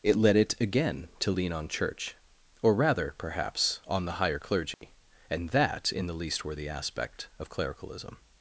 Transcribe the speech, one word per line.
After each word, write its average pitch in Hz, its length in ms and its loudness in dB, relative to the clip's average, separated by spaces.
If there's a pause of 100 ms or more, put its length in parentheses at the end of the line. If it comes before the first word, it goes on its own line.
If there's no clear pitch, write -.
It 104 120 6
led 107 200 8
it 107 240 4
again 107 500 0 (100)
to - 120 0
lean 90 220 0
on 80 160 -4
Church, - 480 -4 (460)
or 113 120 6
rather, 110 440 2
perhaps, - 680 -4
on 92 200 -2
the 87 60 -4
higher 87 260 0
clergy, - 540 -4 (380)
and 82 200 -2
that - 420 0
in 92 160 -4
the 85 60 -4
least 82 320 -6
worthy 76 240 -6
aspect 65 600 -8 (100)
of - 100 -8
clericalism. - 720 -8 (220)